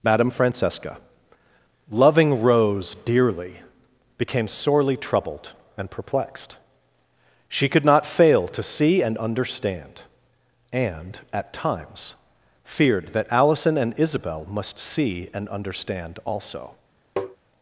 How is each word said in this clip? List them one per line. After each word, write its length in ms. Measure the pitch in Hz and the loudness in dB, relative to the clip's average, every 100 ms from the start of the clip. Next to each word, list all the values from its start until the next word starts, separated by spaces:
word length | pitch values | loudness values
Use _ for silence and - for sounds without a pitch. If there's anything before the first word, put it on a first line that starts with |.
Madame 280 | 113 110 120 | 4 4 2
Francesca, 640 | - 127 - - - 82 - _ _ _ _ _ _ _ _ _ | 2 0 2 -2 -2 -10 -16 _ _ _ _ _ _ _ _ _
loving 500 | 110 139 156 151 131 | 6 6 6 4 4
Rose 540 | 120 117 107 101 92 - | 4 6 4 0 -6 -8
dearly, 560 | - 120 123 87 90 - - _ _ _ _ - | 0 2 2 0 -10 -14 -20 _ _ _ _ -8
became 300 | 120 131 107 | -4 -2 -4
sorely 500 | - 147 147 139 131 | -4 0 2 2 -2
troubled 560 | - 107 85 76 - - _ - | 0 -2 -2 -12 -16 -20 _ -10
and 140 | 98 | -10
perplexed. 680 | - - 135 - - - - _ _ _ _ _ _ _ _ _ | -10 -4 -4 -4 -12 -18 -20 _ _ _ _ _ _ _ _ _
She 220 | - 147 | -2 2
could 160 | 165 | 4
not 200 | 147 147 | 6 4
fail 420 | - - 165 123 90 | 2 4 6 6 2
to 160 | - | -6
see 400 | - - 156 190 | -6 0 2 2
and 120 | 117 110 | 0 -2
understand, 840 | 113 113 123 - 104 90 71 - - _ _ _ _ _ _ | -4 -2 -4 -4 -4 -6 -12 -20 -20 _ _ _ _ _ _
and, 460 | 127 117 80 87 - - | -4 -2 -4 -14 -16 -8
at 220 | 104 - | -8 -8
times, 640 | - 160 95 76 - - - _ _ _ _ | -6 -4 -4 -8 -16 -16 -18 _ _ _ _
feared 500 | - - 147 101 82 | -16 2 2 2 -2
that 140 | 110 - | -4 0
Allison 480 | 120 143 151 165 151 | 2 4 4 0 0
and 160 | 117 | -2
Isabel 520 | 117 156 147 90 78 80 | 0 -2 -2 -6 -8 -6
must 300 | 104 95 - | -6 -6 -8
see 480 | - - 135 90 92 | -6 -2 -2 -4 -8
and 140 | 101 101 | -10 -8
understand 720 | 101 95 92 - 95 82 87 | -8 -8 -8 -8 -8 -8 -10
also. 540 | - 104 - 65 62 - _ _ _ - - - _ _ | -8 -8 -10 -14 -14 -20 _ _ _ -10 -10 -16 _ _